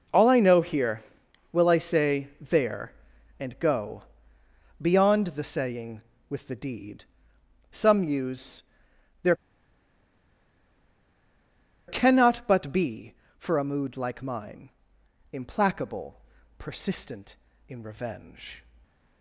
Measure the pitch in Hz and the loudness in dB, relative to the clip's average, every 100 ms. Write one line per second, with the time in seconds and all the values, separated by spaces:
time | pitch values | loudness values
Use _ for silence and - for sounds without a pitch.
0 | _ 175 226 254 190 180 165 147 120 110 | _ 4 6 6 6 6 4 -2 -2 -4
1 | - _ _ _ _ 170 170 170 - 160 | -10 _ _ _ _ 2 4 4 2 2
2 | 147 143 135 _ 147 165 120 107 113 - | 2 0 -4 _ 0 0 2 -6 -10 -16
3 | - _ _ _ 131 123 160 127 107 107 | -20 _ _ _ -12 -2 0 0 -4 -12
4 | - _ _ _ _ _ _ _ 160 185 | -18 _ _ _ _ _ _ _ 2 4
5 | 196 208 185 143 143 156 127 120 117 110 | 4 4 0 -6 -6 -4 -4 -6 -10 -14
6 | _ _ _ 139 - 120 143 120 104 - | _ _ _ -10 -8 -8 -6 -8 -12 -16
7 | - _ _ _ _ _ _ - 220 208 | -20 _ _ _ _ _ _ 0 4 4
8 | 165 139 127 127 - - _ _ _ _ | 2 -2 -4 -8 -10 -14 _ _ _ _
9 | _ _ 180 175 _ _ _ _ _ _ | _ _ 0 0 _ _ _ _ _ _
10 | _ _ _ _ _ _ _ _ _ _ | _ _ _ _ _ _ _ _ _ _
11 | _ _ _ _ _ _ _ _ - - | _ _ _ _ _ _ _ _ -10 0
12 | 254 262 240 240 - 190 143 175 156 113 | 4 6 4 2 0 0 2 -2 -2 -4
13 | 110 _ _ _ - 156 139 143 135 127 | -16 _ _ _ -2 -2 -2 -4 -4 -6
14 | 127 120 135 117 107 - - _ _ _ | -8 -6 -8 -8 -10 -18 -20 _ _ _
15 | _ _ _ 135 123 - 196 185 113 104 | _ _ _ -12 -8 0 0 0 -8 -8
16 | 71 - - _ _ _ - - - - | -12 -18 -20 _ _ _ -10 -6 -6 -6
17 | - 110 98 - _ _ _ 127 110 107 | -10 -14 -16 -20 _ _ _ -14 -14 -10
18 | 120 98 95 - - - _ _ _ _ | -10 -10 -16 -20 -20 -20 _ _ _ _
19 | _ _ | _ _